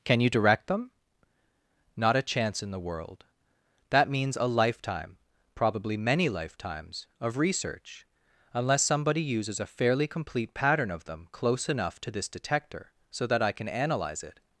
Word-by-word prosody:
"Can 125 -3 +5
you 125 +1 +5
direct 110 -3 +5
them?" 230 +7 -2 1.0
"Not 110 +1 +4
a 135 - +5
chance 115 -7 -1
in 105 -1 -8
the 95 - -7
world. 85 +1 -9 0.7
That - - +7
means 135 -1 -1
a 120 - +1
lifetime, 115 -1 0 0.4
probably 110 -1 0
many 125 +11 +3
lifetimes, 80 - -7
of 115 +2 -3
research, 175 +6 -2 0.5
unless 135 +3 +4
somebody 150 +2 +3
uses 110 -8 -2
a - - -3
fairly 130 +4 +2
complete 145 -8 -5
pattern 140 - +3
of 80 -1 -9
them 80 +1 -13
close 125 +1 -1
enough - - -2
to - - -7
this - - -4
detector 150 0 -4 0.2
so 125 - -4
that 115 -1 +2
I 105 -2 +2
can - - -7
analyze - - -2
it. - - -16
120 Hz, 160 wpm, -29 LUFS, 110-140 Hz, 1.0 s, That